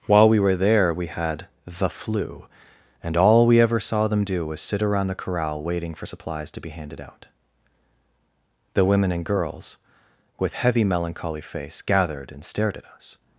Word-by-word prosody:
While 105 +1 +8
we 110 -1 +5
were 100 -1 +3
there 95 -2 +3
we 90 +1 -5
had 80 -2 -5 0.2
"the 90 0 -2
flu" - - -6 0.6
and 85 -1 -4
all 110 +7 +7
we 120 0 +7
ever 115 0 +3
saw 110 +1 0
them 105 -1 +1
do 95 -4 -3
was 80 0 -5
sit 100 0 0
around 100 -2 +1
the 95 - -4
corral 80 -5 -4
waiting 85 0 -4
for - - -11
supplies 75 -2 -7
to - - -9
be 80 - -10
handed 75 -1 -12
out. - - -17 1.5
The 95 - +4
women 100 -1 +3
and 85 -1 -4
girls, 100 +3 -4 0.6
with - - -2
heavy 120 -2 +2
melancholy 85 -4 -3
face, - - -9
gathered 80 -9 0
and 75 0 -15
stared 105 -2 -2
at - - -14
us. - - -12
95 Hz, 180 wpm, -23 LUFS, 80-105 Hz, 1.5 s, While